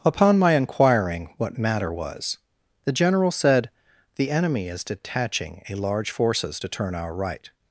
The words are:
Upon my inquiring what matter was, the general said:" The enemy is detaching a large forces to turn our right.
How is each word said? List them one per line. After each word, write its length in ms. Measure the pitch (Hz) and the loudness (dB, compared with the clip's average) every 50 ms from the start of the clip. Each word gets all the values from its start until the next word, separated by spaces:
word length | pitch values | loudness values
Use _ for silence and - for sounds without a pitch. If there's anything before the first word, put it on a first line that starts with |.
| _ | _
Upon 360 | 165 - - 202 202 202 196 | 0 4 6 4 6 6 6
my 140 | 185 170 160 | 4 4 4
inquiring 800 | 143 131 - - - 139 131 123 110 95 87 85 85 85 80 _ | 4 2 -2 2 4 6 6 6 4 2 0 -4 -6 -8 -12 _
what 220 | - - - - - | -4 -4 -4 -2 -2
matter 340 | 110 110 110 104 101 82 85 | -2 0 0 0 -2 -2 -4
was, 460 | 85 80 71 - - - - - _ _ _ _ _ _ _ _ _ _ | -6 -6 -8 -8 -8 -8 -10 -10 _ _ _ _ _ _ _ _ _ _
the 60 | 151 | -4
general 380 | 131 - 170 175 190 190 190 180 | 0 2 2 2 2 2 2 0
said:" 400 | 175 - - 143 135 127 117 - _ _ _ _ _ _ _ _ _ | 0 2 2 4 4 4 2 -2 _ _ _ _ _ _ _ _ _
The 160 | - 135 135 | -4 -2 0
enemy 360 | 147 156 180 170 147 107 92 | 0 0 0 0 0 -2 -4
is 160 | 90 87 87 - | -4 -8 -8 -6
detaching 800 | - 104 - - - - 127 123 110 - - 82 80 82 - - - | -8 -8 -8 -8 -6 -4 -4 -4 -2 -4 -6 -6 -8 -12 -16 -12 -10
a 60 | 98 | -8
large 340 | 101 101 98 101 107 107 | -4 -4 -2 -2 -2 -4
forces 520 | - - - 120 113 113 - - 76 76 - | -6 -2 0 0 0 0 -2 -4 -6 -8 -10
to 100 | - 92 | -10 -10
turn 260 | - - 107 92 90 | -6 -6 -4 -4 -4
our 200 | 85 82 85 82 | -6 -6 -6 -6
right. 340 | 92 98 92 78 - _ - _ _ _ _ | -6 -4 -6 -6 -8 _ -20 _ _ _ _